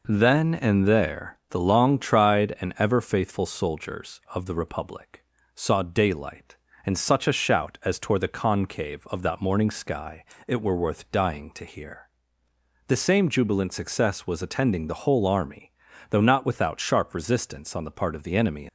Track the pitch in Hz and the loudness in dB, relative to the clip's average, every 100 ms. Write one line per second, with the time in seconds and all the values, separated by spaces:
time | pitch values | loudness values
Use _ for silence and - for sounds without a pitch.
0 | - 104 117 147 160 165 120 101 95 110 | 0 4 4 4 2 0 2 4 6 4
1 | 78 76 - - _ - 90 110 131 139 | 2 -4 -12 -18 _ -2 4 4 4 2
2 | - 113 104 104 104 - 92 - 104 123 | 2 4 6 4 2 -2 -8 -2 2 2
3 | - 101 90 - 92 - 90 78 - - | 2 -2 0 -4 -4 -2 -4 -4 -10 -12
4 | - - _ 92 92 82 82 - - - | -14 -20 _ -8 -4 -6 -4 -6 -8 -12
5 | - - _ _ _ - - 101 87 87 | -18 -20 _ _ _ -8 0 0 0 2
6 | 104 80 69 - _ - _ - - 95 | 2 0 -8 -14 _ -20 _ -10 -4 -2
7 | - 139 - 135 - 101 73 - 98 90 | 0 2 2 0 0 0 0 -6 -4 -4
8 | - 101 90 - 113 101 95 - 73 73 | -2 0 0 -2 0 0 -2 -6 -8 -10
9 | - 95 87 85 95 98 107 - - 76 | -8 -4 -4 -2 0 2 2 -2 -8 -8
10 | 76 80 _ - - 120 107 90 82 73 | -8 -16 _ -20 -4 -2 0 0 -2 -4
11 | - 104 90 73 76 - - - 76 - | -4 0 0 -4 -14 -16 -18 -16 -16 -16
12 | - _ _ _ _ _ _ _ - 131 | -20 _ _ _ _ _ _ _ -2 0
13 | - 196 175 131 107 98 92 - 87 - | 4 4 4 2 2 2 0 -4 -6 0
14 | 110 - - 85 92 - 131 90 78 - | 0 0 -6 -4 -4 0 0 0 -4 -4
15 | - 135 95 98 69 - - _ _ - | 0 2 4 2 -2 -10 -20 _ _ -20
16 | - 104 110 131 135 - 87 76 - 117 | -2 4 4 4 0 -2 -2 -2 0 0
17 | - 87 82 123 - 71 76 90 76 - | 0 -6 -2 -2 -2 -12 -10 -8 -8 -6
18 | 90 76 76 95 110 76 71 | -6 -6 -2 0 0 -4 -12